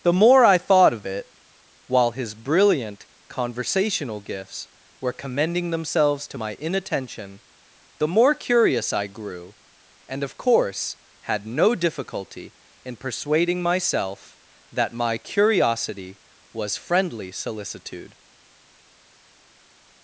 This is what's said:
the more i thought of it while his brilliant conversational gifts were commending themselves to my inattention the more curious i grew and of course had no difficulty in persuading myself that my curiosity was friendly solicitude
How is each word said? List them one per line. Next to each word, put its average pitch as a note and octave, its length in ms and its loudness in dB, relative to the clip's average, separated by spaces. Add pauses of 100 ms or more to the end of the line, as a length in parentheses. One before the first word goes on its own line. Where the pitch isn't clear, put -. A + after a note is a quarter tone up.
the F3 100 4
more A#3+ 300 8
i G3 140 8
thought F#3 360 6
of G2+ 140 -8
it G2 220 -6 (600)
while B2 260 2
his A2 240 -8
brilliant C3+ 720 0 (200)
conversational B2 920 -4
gifts G2 480 -10 (320)
were B2+ 100 -2
commending E3 600 -4
themselves D3+ 580 0
to B2+ 100 -10
my A2 220 -6
inattention C3+ 840 -6 (560)
the D#3 120 0
more A#3+ 260 4
curious G3+ 580 2
i G#2 140 -2
grew G2 480 -10 (520)
and C#3 160 -6
of C3+ 140 -8
course D3 600 0 (260)
had G#2 240 -4
no E3 280 2
difficulty A#2 800 -6 (300)
in B2+ 120 -10
persuading E3 680 -2
myself D#3 800 -4 (320)
that A#2 200 -2
my A#2 240 -2
curiosity A#2 1040 0 (340)
was G#2 240 -4
friendly D3 540 -2
solicitude G2+ 880 -10 (1900)